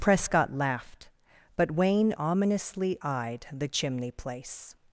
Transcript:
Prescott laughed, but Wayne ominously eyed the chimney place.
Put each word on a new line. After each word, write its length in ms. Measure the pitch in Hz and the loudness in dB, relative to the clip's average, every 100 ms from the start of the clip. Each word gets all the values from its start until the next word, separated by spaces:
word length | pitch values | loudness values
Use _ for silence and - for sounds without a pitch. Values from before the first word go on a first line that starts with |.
Prescott 500 | - 190 - 170 139 | 6 4 4 2 2
laughed, 580 | 135 139 123 - - - _ _ - _ | 0 -2 -2 -8 -20 -20 _ _ -20 _
but 140 | - 170 | -2 0
Wayne 460 | 156 190 202 220 - | 2 4 4 2 2
ominously 800 | 151 185 202 202 - - 185 180 | 0 2 2 0 -4 -4 -4 -2
eyed 460 | 147 131 117 120 - | -2 -2 -4 -8 -10
the 160 | 139 143 | -6 -4
chimney 420 | - 143 127 123 | -2 -2 -2 -6
place. 640 | - 135 123 - - - - _ | -8 -10 -10 -12 -16 -18 -20 _